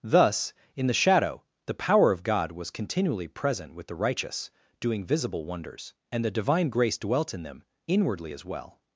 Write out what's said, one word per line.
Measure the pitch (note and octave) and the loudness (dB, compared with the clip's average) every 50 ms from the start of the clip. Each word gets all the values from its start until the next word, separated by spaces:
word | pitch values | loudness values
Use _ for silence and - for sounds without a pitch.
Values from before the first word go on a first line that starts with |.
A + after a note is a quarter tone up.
| - | 0
Thus, | A2 C3+ F3+ D3 G#2+ G#2 - - - _ _ _ _ _ | 6 6 6 6 6 4 -2 -6 -8 _ _ _ _ _
in | - C3 | -2 0
the | B2+ A#2 | 0 2
shadow, | - - F#3 F#3+ E3 G#2 E2 C2 - _ _ _ _ _ | 4 4 6 6 6 4 2 -4 -8 _ _ _ _ _
the | - A2 | -8 -6
power | - - - G3 G#3+ F3 A2+ | -4 0 2 6 6 6 6
of | F#2+ F2 F2+ | 4 2 0
God | A2 G#2+ G2 E2 E2 | 0 0 0 0 -2
was | E2 F2 E2+ - | -6 -10 -10 -10
continually | - - A2 - - F3+ G3 F3 A#2 F#2 F2 | -8 -8 -8 -4 -2 -2 0 0 0 -2 -4
present | D#2+ _ - - C#3+ C3 F2+ D#2+ C#2+ D#2+ | -8 _ -4 -2 -2 -2 -2 -8 -12 -12
with | E2+ F2 | -14 -10
the | - F2 | -10 -4
righteous, | E2 G2+ B2 C3 - - - - - - - _ _ _ _ _ _ | -2 0 0 0 -2 -6 -6 -8 -10 -10 -12 _ _ _ _ _ _
doing | - A#2 A2+ G#2 F#2+ | -2 -2 0 -2 0
visible | F2 C#3 E3 C3 A2 F#2 E2+ D#2 | 0 0 0 0 -2 -4 -4 -4
wonders; | E2 F2+ F2 D#2+ D2 - - - - _ _ _ _ | -6 -6 -8 -8 -10 -12 -12 -16 -18 _ _ _ _
and | - A#2 A#2 | -4 -2 -2
the | A2 | 0
divine | G2 A2 G2 B2 D#3 F3+ F3+ C#3 | -2 0 2 2 2 2 2 0
grace | G#2+ A#2+ B2 A2+ - | 2 2 2 2 0
dwelt | - - G2+ A#2 C#3+ D#3+ - - | -4 -2 0 0 0 -2 -4 -8
in | F2+ E2 | -10 -10
them | D2 C2 C2+ _ _ _ _ _ | -10 -12 -16 _ _ _ _ _
inwardly | - F3+ G#3 G3 C3+ G2 E2 E2 D#2 | 0 2 2 2 2 0 -4 -6 -10
as | D2 - - | -10 -10 -8
well. | F#2 F2 C#2 B1 - _ _ _ _ _ | -8 -8 -8 -8 -12 _ _ _ _ _